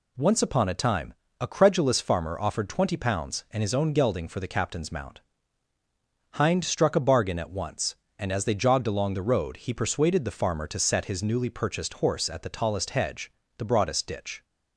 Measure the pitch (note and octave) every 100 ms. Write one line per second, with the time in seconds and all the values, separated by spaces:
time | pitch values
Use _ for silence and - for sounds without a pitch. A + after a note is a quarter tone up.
0 | _ - D#3 A3 - C3+ F#2+ F2 B2+ F#2+
1 | A#1+ - _ _ B2 - G3 F#3 C3+ A#2
2 | - G2+ D#2+ E2+ G#2 - G2+ - F#3+ E3+
3 | B2 F#2 C#2 - _ G#2+ G#2 B2 D#3 D3
4 | B2+ F2+ E2 G2 F#2 G#2 F2+ F2 D#2 D#2
5 | C2+ - _ _ _ _ _ _ _ _
6 | _ _ _ - D3+ F3+ E3 - D#3+ E3
7 | B2+ C3 F#2+ E2+ D#2+ F#2+ D#2+ - - -
8 | _ - G2 F#2+ G2+ G2+ B2+ C3 A2+ G2+
9 | G2+ F#2+ F#2+ A#2 C#2+ - - A#2 A2 -
10 | D#3+ F3+ A2 - G2 D#2+ D#2 F#2+ - G2
11 | - F#2 G#2 A#2+ B2 - A2 - - -
12 | C#3+ D#2+ - D#2+ - - A2+ G#2 - C3+
13 | E2+ A#1 - _ _ - G#2+ A2+ E2+ -
14 | - E2 - - _ _ _